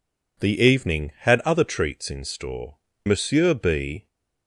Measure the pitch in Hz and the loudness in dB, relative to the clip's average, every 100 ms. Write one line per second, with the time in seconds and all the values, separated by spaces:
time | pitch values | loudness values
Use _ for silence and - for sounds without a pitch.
0 | _ _ _ _ 101 107 123 131 92 78 | _ _ _ _ -2 4 4 4 0 -2
1 | 73 - - 120 156 165 - - 80 65 | -4 -2 2 2 2 0 0 0 -4 -4
2 | - 69 65 - 67 64 60 _ _ _ | -12 -10 -10 -10 -10 -8 -12 _ _ _
3 | 101 101 - 143 175 135 90 76 69 82 | -2 -2 0 2 2 2 0 -2 -4 -10
4 | _ _ _ _ | _ _ _ _